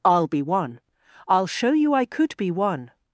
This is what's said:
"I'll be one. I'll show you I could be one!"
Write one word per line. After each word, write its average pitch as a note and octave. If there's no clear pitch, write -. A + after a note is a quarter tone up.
"I'll F3
be C#3+
one. C#3+
I'll F#3+
show A#3+
you D4+
I B3+
could -
be F#3
one!" E3